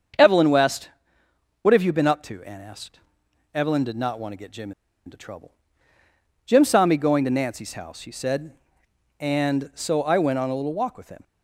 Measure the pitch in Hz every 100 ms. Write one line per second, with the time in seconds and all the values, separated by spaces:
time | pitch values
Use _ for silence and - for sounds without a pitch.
0 | _ - 285 185 156 139 135 - - _
1 | _ _ _ _ _ _ 196 233 180 160
2 | 147 147 - 101 90 98 101 104 - _
3 | _ _ _ _ _ 151 147 147 123 113
4 | 123 113 107 98 95 - 104 95 _ _
5 | - - - 92 - _ _ _ _ _
6 | _ _ _ _ - 247 294 208 180 156
7 | 147 147 131 131 131 - 107 - 82 -
8 | - - 127 139 156 _ _ _ _ _
9 | _ _ 147 143 143 139 139 - - 151
10 | 147 185 147 131 131 131 143 170 247 -
11 | - 92 _ _